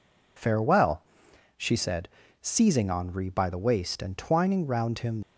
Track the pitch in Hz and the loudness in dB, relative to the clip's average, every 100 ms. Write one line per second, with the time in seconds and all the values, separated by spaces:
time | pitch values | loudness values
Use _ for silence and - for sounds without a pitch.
0 | _ _ _ - 117 110 113 196 98 76 | _ _ _ -6 0 0 4 4 4 0
1 | _ _ _ - _ _ - 117 - 85 | _ _ _ -20 _ _ -2 -2 0 -4
2 | - - _ _ - - 220 135 98 90 | -8 -20 _ _ -6 2 4 4 2 -2
3 | 90 92 95 95 92 90 113 110 87 - | -2 -4 -4 -2 -2 0 0 0 -2 -6
4 | 98 92 - 160 185 196 147 117 117 117 | -8 -10 0 2 2 0 0 -2 -2 -2
5 | 117 113 - | -4 -6 -8